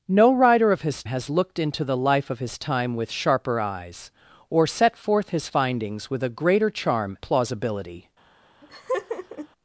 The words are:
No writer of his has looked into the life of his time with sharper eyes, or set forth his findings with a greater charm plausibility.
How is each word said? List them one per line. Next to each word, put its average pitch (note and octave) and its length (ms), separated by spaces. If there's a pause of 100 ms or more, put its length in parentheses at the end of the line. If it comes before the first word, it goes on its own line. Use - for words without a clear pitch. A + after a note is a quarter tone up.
No G#3+ 260
writer A#3 380
of F3+ 100
his D3+ 240
has B2+ 240
looked E3+ 280
into D3+ 280
the C3 100
life C#3 340
of B2 100
his B2 200
time B2 380
with A2+ 120
sharper B2+ 520
eyes, F#2 500 (380)
or D#3+ 180
set - 300
forth G#3 320
his E3 180
findings A#2 640
with C3 140
a B2+ 80
greater F#3+ 400
charm G#2+ 520
plausibility. G#2+ 880 (1500)